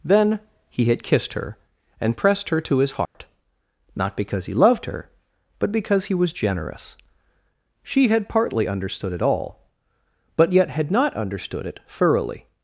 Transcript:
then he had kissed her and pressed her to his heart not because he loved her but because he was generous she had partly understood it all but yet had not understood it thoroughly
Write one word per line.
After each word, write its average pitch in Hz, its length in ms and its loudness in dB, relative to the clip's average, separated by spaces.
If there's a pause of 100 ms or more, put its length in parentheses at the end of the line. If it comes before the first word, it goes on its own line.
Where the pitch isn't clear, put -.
then 208 360 4 (300)
he - 160 0
had 120 180 2
kissed - 300 0
her - 240 -8 (420)
and 113 180 0
pressed 196 320 0
her 160 120 0
to 143 180 0
his 139 140 0
heart - 320 -6 (720)
not 98 220 -2
because 101 280 -4
he 98 80 -8
loved 196 320 4
her - 240 -10 (500)
but 202 120 0
because 202 340 0
he - 80 -2
was 175 200 0
generous - 640 -6 (880)
she 269 240 2
had 214 220 0
partly 156 380 0
understood 95 460 -4
it 90 100 -4
all 110 380 -2 (760)
but 165 160 4
yet 180 180 4
had 147 200 -2
not 254 260 0
understood 98 500 -6
it - 220 -10
thoroughly 104 580 0 (180)